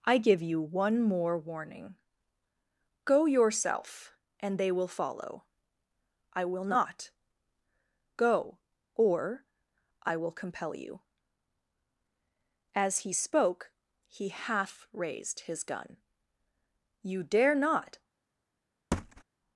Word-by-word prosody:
"I 240 +2 +6
give 210 -7 +5
you 165 -1 -1
one 195 +9 +1
more 175 -5 +2
warning. 170 +8 -11 1.1
Go 285 +2 +6
yourself, 230 -6 +2 0.3
and 200 -1 -3
they 190 -1 +2
will 180 0 0
follow." - - -7 0.9
"I 185 - -1
will 185 +1 -3
not." 245 +5 0 1.1
"Go, 235 0 +2 0.4
or 225 +5 +2 0.6
I 165 - -1
will 165 +1 -3
compel 180 +1 -8
you." - - -13 1.7
As 195 -1 +2
he 195 - -7
spoke, 180 - +2 0.3
he 200 -1 -7
half 200 -1 -3
raised - - -5
his - - -6
gun. - - -9 1.0
"You 190 -1 -4
dare 220 - +5
not!" 295 +2 +1
195 Hz, 100 wpm, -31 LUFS, 180-235 Hz, 1.7 s, I